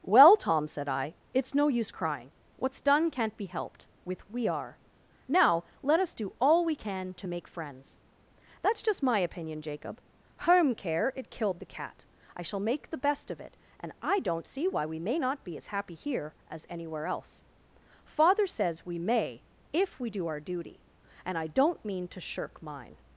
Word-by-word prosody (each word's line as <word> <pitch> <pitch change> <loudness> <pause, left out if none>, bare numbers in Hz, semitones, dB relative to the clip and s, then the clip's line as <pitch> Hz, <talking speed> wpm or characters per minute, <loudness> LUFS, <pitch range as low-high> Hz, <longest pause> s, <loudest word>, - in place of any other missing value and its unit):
"Well, 275 - +12
Tom," 160 - +1
said 145 -1 -3
I, 135 +4 -2 0.2
"it's 260 +1 +1
no 290 +1 +5
use 240 -6 +1
crying. 145 -6 -4 0.2
What's 260 +1 -2
done 295 +4 +5
can't 225 -5 -2
be 205 - -5
helped; 175 -2 -8 0.2
with 185 0 -7
we 235 0 -1
are; - - -4 0.5
now 175 - +5 0.2
let 300 +4 +5
us 375 -3 +1
do 210 -4 -6
all 320 +7 +6
we 320 -2 +1
can 190 -7 -6
to 180 +1 -8
make 175 -1 -5
friends."" 145 -5 -7 0.6
That's 440 - +2
just 420 -10 0
my 240 -6 +4
opinion, 160 -3 -4
Jacob. 150 +9 -8 0.4
Home 345 -7 +6
care, 180 +5 0
it 265 - -8
killed 200 -6 -2
the - - -10
cat; - - -10 0.3
I 175 - -7
shall 195 +3 -3
make 235 +7 -2
the 320 - -5
best 285 +1 0
of - - -7
it, - - -16 0.2
and - - -9
I 400 - +2
don't 165 - -2
see 300 +7 -1
why 150 - 0
we 160 +1 -6
may 240 - -1
not 270 0 -1
be 170 -5 -8
as - - -5
happy 200 -4 -5
here 160 - -4
as 155 0 -9
anywhere 160 -3 -6
else. - - -4 0.6
Father 375 +7 +5
says 170 - -1
we 175 -1 -5
may, 225 +7 0 0.3
if 365 -3 +1
we 235 -3 -4
do 185 -5 -3
our 155 -2 -4
duty, 175 +2 -8 0.4
and 185 -2 -2
I 160 -1 -2
don't 275 - +2
mean 185 -4 -4
to 185 - -11
shirk - - -5
mine. 140 - -12
200 Hz, 195 wpm, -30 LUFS, -, 0.6 s, Well